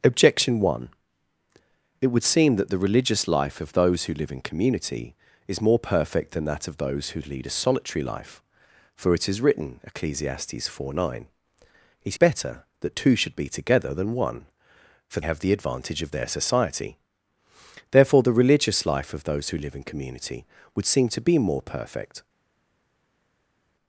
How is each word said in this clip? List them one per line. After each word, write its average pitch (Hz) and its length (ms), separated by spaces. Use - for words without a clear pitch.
Objection 131 560
one: 64 300
It 135 60
would 120 160
seem 156 320
that 95 140
the 95 100
religious 107 480
life 73 340
of 76 120
those 90 320
who 80 100
live 73 160
in 65 100
community 78 720
is 95 140
more 110 160
perfect 82 540
than 80 140
that 73 220
of 78 100
those 71 340
who 80 100
lead 69 240
a 65 60
solitary - 520
life. - 380
For 90 180
it 85 160
is 101 120
written 73 420
(Ecclesiastes 69 840
four 67 240
nine): 67 360
"It - 160
better... 69 500
that - 200
two 131 140
should - 180
be 71 140
together, 76 460
than 101 240
one; 62 280
for - 160
have 76 180
the 92 140
advantage 71 480
of 80 100
their 64 160
society." 82 680
Therefore 135 320
the 120 180
religious 127 440
life 71 280
of 78 100
those 73 260
who 76 140
live 69 120
in 69 160
community 64 540
would 101 100
seem 127 240
to 117 120
be 175 160
more 82 240
perfect. - 640